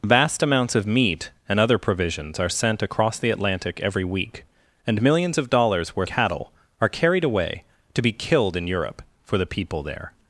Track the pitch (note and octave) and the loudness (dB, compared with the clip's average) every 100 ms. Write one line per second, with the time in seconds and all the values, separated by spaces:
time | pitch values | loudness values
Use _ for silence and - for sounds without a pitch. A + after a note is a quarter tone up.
0 | G#2 A#2+ C#3+ - D3+ C3+ B2 A#2 G2+ A#2 | 6 4 4 0 2 2 2 0 2 2
1 | A2+ D#2+ - _ - G2+ A2+ A2+ - F#2 | 0 -2 -10 _ -2 2 4 2 2 0
2 | E2+ D#2+ D2+ D#2 F2 - A2+ A2 G2+ - | -2 -2 -8 -4 -2 0 -2 0 -2 0
3 | A2 - A#2+ G#2 G2+ F#2 - - G#2 F#2+ | 0 0 -2 0 0 -2 -4 -4 -4 -2
4 | F#2 F#2+ F#2 - - _ _ _ - G#2+ | -2 -4 -6 -10 -20 _ _ _ -4 2
5 | B2+ D#3+ F3 D#3+ B2+ B2+ A#2 F#2 E2 - | 2 2 0 -2 0 2 4 2 -2 -4
6 | F#2 - G#2+ F2 - _ _ _ A2+ - | -2 0 -2 -2 -10 _ _ _ -2 2
7 | E3 F#3 D#3+ G#2 E2 - _ _ _ - | 0 2 0 0 -2 -6 _ _ _ 0
8 | A#2 G#2 - D#3+ G2+ F2 F2 F#2 C#2 - | 0 0 2 2 2 -2 -2 -2 -4 -8
9 | - _ - G2 F2+ - F#2+ E2 C#2+ - | -20 _ -4 -2 -2 -4 -4 -6 -6 -10
10 | - _ | -12 _